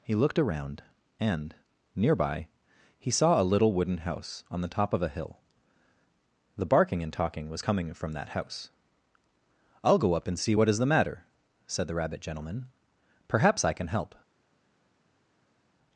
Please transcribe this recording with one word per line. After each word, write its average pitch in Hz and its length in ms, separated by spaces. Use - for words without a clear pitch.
He 110 120
looked 135 240
around, 73 440
and, 82 360
nearby, 82 520
he 127 120
saw 156 300
a - 20
little 101 300
wooden 87 260
house 82 520
on 90 100
the 87 60
top 104 260
of 90 80
a 85 80
hill. - 300
The 101 80
barking 131 360
and 80 100
talking 80 380
was 80 120
coming 90 360
from 80 180
that 76 180
house. - 400
"I'll 175 140
go 95 160
up 82 120
and 90 120
see 107 180
what 107 160
is 104 80
the 123 80
matter?" 131 400
said 85 220
the 85 60
rabbit 80 280
gentleman. 82 460
"Perhaps 160 360
I 82 100
can 85 140
help." 87 280